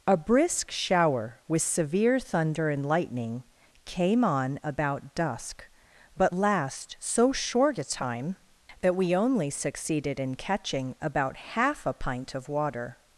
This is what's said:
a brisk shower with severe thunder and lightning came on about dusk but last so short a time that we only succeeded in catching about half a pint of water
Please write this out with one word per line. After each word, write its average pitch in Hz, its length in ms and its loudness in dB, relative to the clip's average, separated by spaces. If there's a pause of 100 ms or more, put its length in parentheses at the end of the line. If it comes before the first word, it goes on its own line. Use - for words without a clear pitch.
a 196 100 6
brisk 254 540 2
shower 135 680 2 (100)
with 160 140 2
severe 202 580 2
thunder 160 500 0
and 143 140 -2
lightning 123 600 -2 (420)
came 190 380 2
on 139 400 0
about 143 500 -2
dusk - 520 -4 (520)
but 185 180 4
last 185 680 -2
so 254 320 2
short 262 460 2
a 139 60 -4
time 131 520 -4 (440)
that 185 140 4
we 180 200 2
only 202 360 2
succeeded 143 720 -2
in 131 160 -2
catching 135 680 -4
about 143 340 -2
half - 480 -2
a 135 80 0
pint 127 400 -4
of 131 160 -8
water 135 500 -4 (180)